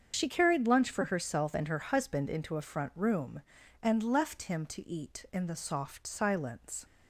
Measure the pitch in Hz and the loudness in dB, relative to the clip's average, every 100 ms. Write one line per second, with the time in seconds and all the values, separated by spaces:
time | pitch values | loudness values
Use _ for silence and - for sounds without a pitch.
0 | _ - 285 - 339 339 226 254 247 - | _ -2 0 4 6 6 6 6 4 0
1 | 180 175 - 151 151 - 151 156 - 269 | 0 -2 0 0 0 0 -2 -2 2 0
2 | 254 143 139 160 156 156 147 160 139 165 | 2 -2 0 -4 -4 -6 -4 -6 -6 0
3 | 214 196 120 117 - - - _ 226 226 | 2 2 -2 -10 -16 -20 -20 _ 2 2
4 | 226 269 311 - - 165 156 - - 165 | 4 2 2 -6 -4 -2 -2 -10 -8 -8
5 | 135 - - 185 175 165 - 147 139 - | -8 -12 -6 -4 -4 -4 -4 -4 -4 -10
6 | - - 208 190 131 117 - - - _ | -12 -2 0 2 -2 -8 -12 -12 -14 _